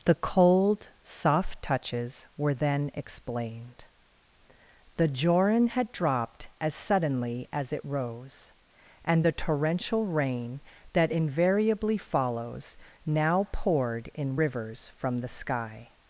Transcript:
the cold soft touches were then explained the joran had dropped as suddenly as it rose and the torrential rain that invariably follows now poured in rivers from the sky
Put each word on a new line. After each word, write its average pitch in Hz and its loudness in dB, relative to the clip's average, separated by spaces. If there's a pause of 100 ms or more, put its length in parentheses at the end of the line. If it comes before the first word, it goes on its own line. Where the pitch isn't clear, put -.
the 165 6
cold 190 4 (140)
soft - 0
touches 123 -4 (100)
were 147 0
then 143 0
explained 120 -8 (1120)
the 165 4
joran 180 2
had 240 -2
dropped 131 -2 (100)
as 156 -2
suddenly 131 0
as 143 -4
it - -6
rose 131 -8 (500)
and 165 2
the 165 4
torrential 165 0
rain 135 -2 (320)
that 165 2
invariably 196 2
follows 120 -4 (280)
now 156 2
poured 120 0
in 135 -4
rivers 123 -2
from 123 -2
the 123 -6
sky 117 -6 (140)